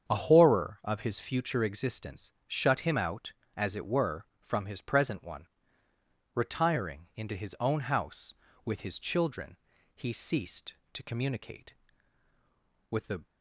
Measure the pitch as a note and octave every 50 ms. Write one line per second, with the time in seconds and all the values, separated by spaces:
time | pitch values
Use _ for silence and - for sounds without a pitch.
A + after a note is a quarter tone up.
0 | _ - A2+ G2 - - D#3 E3+ E3+ D3+ A#2 F#2 D#2+ - - - - G#2 G#2+ -
1 | - A#2 G2+ - - - C3 B2+ A#2+ - - A#2+ A2 G2+ G2+ - - B2+ - -
2 | - C#2 C#2 - - - _ _ _ _ - - - C#3+ C3 - - E3 D#3 A#2+
3 | F#2 E2 F#2+ A#2 - - - _ _ _ _ - G#2 G2+ F#2+ G#2 D2 F#2+ A2+ C#3
4 | B2 F2 D2+ F#2 - _ _ _ _ - - G#2 F#2+ G2+ G2+ - - - - C#3+
5 | C#3+ - G#2+ F2+ - E2+ D#2 C#2+ E2+ _ _ _ _ _ _ _ _ _ _ _
6 | _ _ _ _ _ _ _ B2 A#2 - - - E3 E3+ E3 B2+ G2 E2 C#2 D2
7 | F2 _ _ - A2 G#2 A2+ F#2 G#2+ G2 - - A#2+ C3 D3+ D3+ B2+ B2 C#3+ A2+
8 | D#2+ D#2 - - - - - _ _ - _ _ _ A2 G#2 - - G2 E2+ -
9 | - - - F3 E3+ D#3 - - D2+ - - _ _ _ _ _ _ _ _ -
10 | - B2 A2+ - - - - C#3 F2+ - - - _ - - _ _ _ _ -
11 | - - A#2+ A#2 B2+ C#3 B2+ - - - A2 - - - - _ _ _ _ _
12 | _ _ _ _ _ _ _ _ _ _ _ _ _ _ _ _ _ _ A2+ A2
13 | - - G#2 E2+ - _ _ _